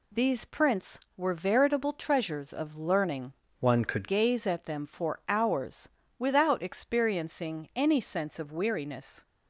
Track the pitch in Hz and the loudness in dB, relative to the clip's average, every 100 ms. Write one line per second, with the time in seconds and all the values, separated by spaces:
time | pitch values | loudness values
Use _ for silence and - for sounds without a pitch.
0 | _ 208 262 247 - - 302 196 - - | _ 0 0 0 -6 2 2 2 -4 -18
1 | _ - 180 170 190 226 277 285 285 285 | _ -6 -4 -2 2 4 4 2 -2 -6
2 | - 277 208 147 139 - 156 151 160 190 | 0 0 2 -6 -6 -8 -8 -6 0 2
3 | 190 139 127 - _ _ 127 120 110 - | 2 -2 -8 -14 _ _ 4 4 2 -2
4 | 98 196 233 247 202 170 - 147 147 - | 0 2 2 2 -2 -4 -4 -8 -8 -4
5 | 165 - - 190 226 151 123 - - _ | -4 -4 -2 0 2 0 -2 -12 -18 _
6 | _ _ 254 269 320 254 180 - - 240 | _ _ 2 4 4 2 -2 -10 -2 0
7 | 226 190 160 - 160 160 160 233 294 294 | 2 0 -4 -6 -6 -6 -8 0 4 4
8 | - 180 151 - 147 156 214 202 143 135 | 2 -6 -4 -6 -8 -2 -2 -2 -4 -8
9 | - - _ _ | -12 -20 _ _